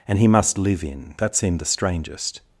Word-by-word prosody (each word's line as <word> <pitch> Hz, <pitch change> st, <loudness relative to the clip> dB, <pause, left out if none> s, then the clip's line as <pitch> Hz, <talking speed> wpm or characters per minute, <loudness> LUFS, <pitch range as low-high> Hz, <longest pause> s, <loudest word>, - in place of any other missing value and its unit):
And 100 Hz, -1 st, 0 dB
he 115 Hz, -, +6 dB
must 110 Hz, -2 st, +5 dB
live 100 Hz, -3 st, -1 dB
in; 70 Hz, -4 st, -11 dB
that 105 Hz, 0 st, -2 dB
seemed 95 Hz, -6 st, +1 dB
the 75 Hz, -, -11 dB
strangest. 85 Hz, +1 st, -3 dB
95 Hz, 210 wpm, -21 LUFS, 80-105 Hz, -, he